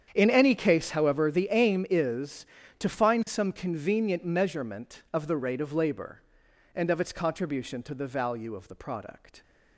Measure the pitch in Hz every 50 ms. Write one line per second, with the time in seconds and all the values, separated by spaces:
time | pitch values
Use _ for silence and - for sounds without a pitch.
0 | _ _ - - 202 220 240 247 269 277 233 - - 220 170 160 - - - 160
1 | 156 147 139 147 156 151 147 175 190 - 214 226 240 220 190 185 190 - 185 170
2 | 147 123 117 123 143 147 - - - _ - - - - _ _ - 202 - -
3 | 220 214 233 233 220 - - - 208 190 180 - - 180 170 156 143 180 208 220
4 | 226 208 180 170 - 175 170 180 196 185 147 156 127 110 101 104 123 _ - -
5 | _ _ - 160 151 151 170 143 123 127 127 127 151 135 147 160 160 151 135 -
6 | 90 - - - _ _ _ _ _ _ _ _ _ _ _ 185 175 170 175 156
7 | 175 - - - 180 160 156 - 185 147 143 131 117 - - 123 120 - 143 127
8 | 143 131 120 139 123 123 120 117 110 113 107 95 87 - 92 _ - 147 127 107
9 | 98 - - _ _ - - - _ _ _ _ _ _ _